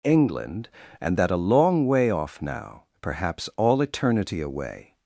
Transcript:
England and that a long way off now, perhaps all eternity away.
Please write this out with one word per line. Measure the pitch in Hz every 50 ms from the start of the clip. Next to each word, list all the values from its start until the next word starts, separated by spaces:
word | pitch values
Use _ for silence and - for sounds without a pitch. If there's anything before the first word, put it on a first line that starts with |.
| -
England | 135 156 160 147 110 73 62 55 62 82 107 117 - _ - - - - -
and | - 85 90
that | 87 90 87
a | 92
long | 87 87 95 117 139 160 185 180 160 139
way | 127 135 131 123 117
off | 101 80 76 71 - -
now, | 76 71 67 57 52 52 53 - _ _ _ _
perhaps | - 85 71 76 92 85 - - - - _
all | - 110 117 131 135
eternity | 147 139 - - - 123 117 110 95 - - 82
away. | 76 71 67 69 69 57 50 50 - _ _ _ _